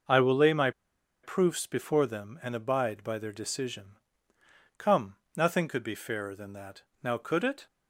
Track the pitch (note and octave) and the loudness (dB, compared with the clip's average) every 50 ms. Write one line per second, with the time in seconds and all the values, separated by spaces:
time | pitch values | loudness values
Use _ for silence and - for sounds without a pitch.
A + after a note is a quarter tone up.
0 | _ - C3+ C3 B2+ B2+ C3 C3+ D3+ D#3 D#3+ D3+ C#3 B2+ - _ _ _ _ _ | _ 6 6 6 6 6 6 6 6 6 6 4 2 0 0 _ _ _ _ _
1 | _ _ _ _ _ - - - F#3 F3 D3+ - - - - B2+ - - D#3 D3+ | _ _ _ _ _ -6 0 2 2 2 2 -2 -8 -6 -6 -6 -4 0 2 2
2 | C#3+ A#2 A2 G#2 G2+ G2+ A#2+ E3 - B2 A#2+ A#2 A2 B2 C3 C3+ B2+ A2+ G#2 G#2 | 2 2 -2 -10 -10 -14 -16 -12 -10 -6 -6 -6 -2 0 0 0 0 -2 -4 -6
3 | G#2 A2+ A2 A2 G#2+ G#2+ G#2 G#2+ G#2 - - - C3 B2 A#2 G2+ G2 F#2+ G2+ _ | -6 -6 -6 -6 -6 -8 -8 -8 -8 -8 -6 -6 -6 -6 -8 -12 -16 -20 -20 _
4 | _ _ _ _ _ _ _ _ _ _ _ _ _ _ _ _ - G#3 G3+ D3+ | _ _ _ _ _ _ _ _ _ _ _ _ _ _ _ _ 4 4 4 4
5 | A2 G2 G2 _ _ _ _ D#3 D#3+ E3+ - F3+ E3+ C#3+ - B2+ A2+ A#2 G#2 - | 4 -4 -12 _ _ _ _ 2 2 2 2 0 -2 0 -4 -6 -4 -6 -8 -8
6 | - - A2+ G#2+ G2+ G2+ G2 G2 G#2 G2+ G2+ G2 G2 G2 G2 - _ _ _ _ | -8 -8 -6 -6 -6 -8 -10 -12 -14 -14 -14 -14 -16 -16 -18 -20 _ _ _ _
7 | - B2 A#2+ A#2 - - D#3+ F3 A3 C4 C#4 - - _ _ _ _ | -4 -4 -4 -4 -2 -2 -2 0 0 -2 -4 -6 -14 _ _ _ _